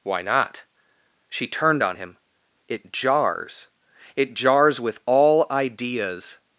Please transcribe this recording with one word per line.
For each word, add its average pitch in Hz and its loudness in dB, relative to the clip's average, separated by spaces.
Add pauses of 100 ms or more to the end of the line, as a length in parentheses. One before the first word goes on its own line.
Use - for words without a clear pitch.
"Why 95 -4
not?" 113 -2 (640)
She - -8
turned 156 0
on 92 -2
him. 90 -12 (500)
"It 113 -8
jars. - -2 (460)
It 131 0
jars 131 4
with 117 -4
all 151 4
ideas. 123 -6 (200)